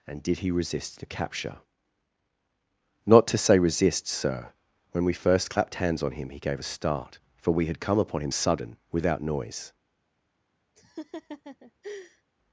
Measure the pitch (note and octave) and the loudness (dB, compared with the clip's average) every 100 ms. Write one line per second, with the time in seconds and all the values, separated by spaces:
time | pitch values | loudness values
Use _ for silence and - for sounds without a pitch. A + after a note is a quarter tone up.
0 | - D2 F2 E2+ F#2 F2 E2 C#2+ - - | -12 -8 -4 -2 0 -2 -2 -6 -8 -14
1 | - - F2 - - - _ _ _ _ | -12 -8 -6 -6 -10 -12 _ _ _ _
2 | _ _ _ _ _ _ _ _ _ _ | _ _ _ _ _ _ _ _ _ _
3 | - A2+ - A2+ - G2 F2 - F#2+ - | 8 8 10 0 6 6 6 4 2 2
4 | - - C#2+ B1+ A#1 _ _ _ _ F2 | -8 -4 -4 -4 -12 _ _ _ _ -2
5 | F2+ F2 F#2 F#2 - - - - F2+ D#2+ | 0 0 2 2 2 -2 -4 -2 -2 -2
6 | D2 B1+ C2+ C#2 - C2+ - - E2 C#2+ | -4 -6 -10 -8 -6 -6 -8 -6 -4 -4
7 | A#1 - _ _ - E2+ D#2+ D#2+ - G#2 | -8 -20 _ _ -2 0 0 -4 0 0
8 | F#2+ D#2 D2 - F#2 D#2 A#1 - _ E2 | 0 -4 -4 -2 0 -2 -4 -14 _ -2
9 | E2+ D#2+ D#2 D2 A1+ - - _ _ _ | -2 -2 -4 -4 -6 -12 -16 _ _ _
10 | _ _ _ _ _ _ _ _ _ - | _ _ _ _ _ _ _ _ _ -16
11 | D4+ D#4 _ C#4+ D4 C4 A#3+ _ G4+ G4+ | -14 -16 _ -18 -18 -20 -20 _ -14 -14
12 | F4 _ _ _ _ | -16 _ _ _ _